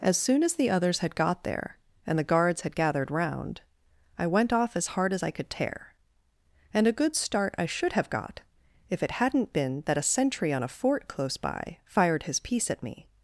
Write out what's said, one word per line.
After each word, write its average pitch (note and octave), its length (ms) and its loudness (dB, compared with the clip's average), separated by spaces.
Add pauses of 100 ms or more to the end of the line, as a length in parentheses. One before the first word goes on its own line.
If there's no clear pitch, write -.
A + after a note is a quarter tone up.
As F#3 160 4
soon C4+ 260 2
as E4+ 120 0
the C4 140 2
others F3+ 300 2
had D#3+ 160 -2
got E3+ 280 0
there, - 340 -6 (300)
and D#3+ 100 2
the D#3 60 2
guards E3+ 380 4
had - 140 -6
gathered D3+ 360 0
round, C#3+ 500 -4 (560)
I F3 80 -2
went G#3 260 2
off A#3 240 0
as F3 120 -2
hard F#3+ 260 0
as F#3 100 -2
I D#3+ 80 -2
could - 200 -8
tear. - 440 -6 (800)
And G#3+ 160 4
a A#3 40 4
good D4+ 240 0
start - 420 -2
I F3 80 0
should - 260 -2
have - 160 0
got, - 320 -6 (480)
if F3 160 -2
it - 80 -4
hadn't C4 400 0
been C#3 300 -2
that D3+ 160 0
a C#3+ 40 0
sentry B3+ 520 0
on B2+ 100 0
a B2+ 40 -4
fort - 380 0
close C3+ 300 -4
by - 480 -6
fired F3 400 2
his - 160 -4
piece - 300 -2
at - 120 -4
me. - 280 -12 (140)